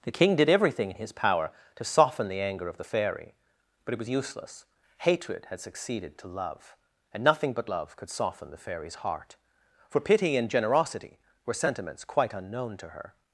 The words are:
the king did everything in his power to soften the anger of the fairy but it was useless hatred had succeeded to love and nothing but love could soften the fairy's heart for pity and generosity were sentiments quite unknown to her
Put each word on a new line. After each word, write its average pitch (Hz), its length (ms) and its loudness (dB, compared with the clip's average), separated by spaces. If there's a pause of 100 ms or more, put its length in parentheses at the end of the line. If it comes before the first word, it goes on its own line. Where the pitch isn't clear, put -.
the - 80 -6
king 190 240 6
did 151 140 6
everything 165 420 4
in 90 60 -12
his 110 140 -10
power 85 400 0 (240)
to - 80 -10
soften 139 440 4
the 95 140 -4
anger 98 260 -4
of 85 100 -10
the - 60 -10
fairy - 540 -2 (480)
but 120 100 -4
it 120 60 -4
was 113 100 -6
useless - 580 -6 (340)
hatred 170 480 0
had 92 120 -10
succeeded - 600 -8
to - 80 -16
love 90 500 -10 (380)
and 110 80 -6
nothing 147 320 4
but 110 160 -4
love 85 260 -6
could - 160 -14
soften 87 400 -6
the - 140 -16
fairy's 82 420 -8
heart 80 300 -6 (520)
for 143 120 2
pity 190 340 4
and 117 160 2
generosity 127 720 0 (260)
were 117 80 -2
sentiments 107 480 -4
quite 127 300 0
unknown 104 460 -8
to 82 100 -14
her - 260 -14 (180)